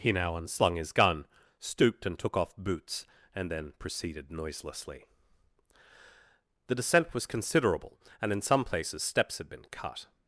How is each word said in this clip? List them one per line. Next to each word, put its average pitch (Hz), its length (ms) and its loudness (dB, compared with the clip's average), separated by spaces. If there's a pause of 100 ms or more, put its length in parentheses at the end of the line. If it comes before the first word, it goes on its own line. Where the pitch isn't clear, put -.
He 120 100 4
now 90 240 2
unslung 85 420 2
his 80 160 -6
gun, 85 340 4 (320)
stooped - 460 2
and 87 120 -4
took - 200 -2
off 90 180 0
boots, 92 500 -6 (300)
and 92 160 -4
then 78 280 -6
proceeded 76 520 -8
noiselessly. 76 720 -10 (1700)
The 127 60 0
descent 160 380 2
was 123 140 -4
considerable, 113 720 0 (220)
and 107 100 0
in 101 100 0
some 135 220 2
places - 400 -4
steps - 360 0
had 76 100 -10
been - 220 -16
cut. - 360 -10 (200)